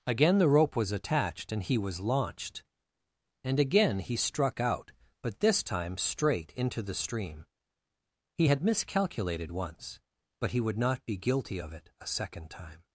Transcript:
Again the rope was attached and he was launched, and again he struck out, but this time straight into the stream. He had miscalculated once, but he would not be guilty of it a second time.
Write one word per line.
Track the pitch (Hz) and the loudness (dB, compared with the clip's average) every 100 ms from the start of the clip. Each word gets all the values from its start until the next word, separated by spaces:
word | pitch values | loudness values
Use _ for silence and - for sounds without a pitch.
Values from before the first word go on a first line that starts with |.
| - | -2
Again | 117 156 202 | 4 4 6
the | 165 | 6
rope | 143 156 | 6 6
was | 123 101 | 2 0
attached | 101 - 151 95 - - | -2 0 0 0 -4 -4
and | 107 | -4
he | 92 123 | 0 0
was | 98 87 | 0 -4
launched, | 101 135 110 - - - _ _ _ _ _ _ _ _ | 0 0 -2 -6 -12 -12 _ _ _ _ _ _ _ _
and | 127 135 | -2 0
again | 139 196 190 98 | 4 4 4 0
he | - | -2
struck | 117 - - 135 - | -2 0 0 0 0
out, | 120 95 - - - _ | 0 -2 -6 -20 -20 _
but | - - | -8 2
this | 214 208 | 2 2
time | - 90 87 95 | 0 -4 -2 -2
straight | - - 151 90 82 | -4 0 0 0 -4
into | - 127 - | -2 -2 -2
the | 98 | -4
stream. | 90 - 113 92 76 - _ _ _ _ _ _ _ _ | -4 -4 -4 -6 -8 -16 _ _ _ _ _ _ _ _
He | - | 2
had | 156 139 | 4 4
miscalculated | 185 220 - 196 196 - 90 82 82 | 2 0 0 0 0 -2 -2 -2 -4
once, | 87 85 - - - _ _ _ _ | -4 -6 -8 -16 -16 _ _ _ _
but | 113 | -2
he | 120 | 0
would | 110 104 | 0 0
not | 123 131 - | 0 -2 -4
be | 98 | -2
guilty | 120 135 - 90 | 0 0 -2 -6
of | 78 | -6
it | 80 _ _ | -10 _ _
a | - | -8
second | - 107 - 82 | -6 -6 -8 -12
time. | - 85 80 _ | -12 -14 -16 _